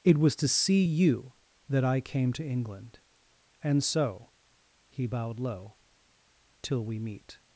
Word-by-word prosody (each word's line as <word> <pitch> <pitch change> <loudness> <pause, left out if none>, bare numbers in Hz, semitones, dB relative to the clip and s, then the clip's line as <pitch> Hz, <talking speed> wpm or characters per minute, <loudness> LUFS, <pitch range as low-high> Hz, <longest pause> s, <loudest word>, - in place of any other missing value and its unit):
"It 175 -5 +8
was 155 -1 +4
to 145 - +1
see 195 +8 +5
you 155 -8 +2 0.3
that 135 -2 +2
I 130 +1 +2
came 130 -1 -1
to 155 +2 -7
England, 120 -3 -7 0.6
and 145 -2 +2
so" 140 - 0 0.6
he 125 - -5
bowed 115 -1 -6
low, 110 -5 -7 0.8
"till 125 -5 -3
we 110 0 -6
meet." 110 -3 -11
130 Hz, 145 wpm, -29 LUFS, 115-150 Hz, 0.8 s, It